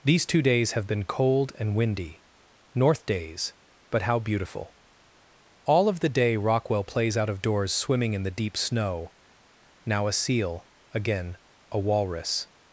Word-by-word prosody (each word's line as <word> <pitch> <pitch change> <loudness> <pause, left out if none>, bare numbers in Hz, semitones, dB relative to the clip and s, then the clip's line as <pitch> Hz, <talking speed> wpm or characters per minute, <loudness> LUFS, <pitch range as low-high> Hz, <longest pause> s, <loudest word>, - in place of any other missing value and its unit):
These 155 +4 +5
two 170 -3 +3
days 120 -5 +4
have 115 -4 -3
been 105 -1 -2
cold 135 +4 +2
and 105 -2 -2
windy, 105 -7 -2 0.5
north 135 +4 +3
days, 85 -5 -3 0.4
but - - +2
how 120 0 +2
beautiful! 105 -5 -5 0.9
All 170 +8 +6
of 200 -5 +1
the 165 - +2
day 120 -5 +3
Rockwell 110 0 +1
plays 115 +1 -1
out 110 -2 +1
of 100 -2 -4
doors 100 -2 0
swimming 125 -5 +2
in 100 -1 -3
the 95 - -3
deep 100 0 -4
snow, 95 -9 -1 0.7
now 105 -2 0
a - - -1
seal, 100 -6 0 0.3
again 100 -5 -3 0.3
a - - -2
walrus. 100 -5 -1
110 Hz, 155 wpm, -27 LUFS, 100-120 Hz, 0.9 s, All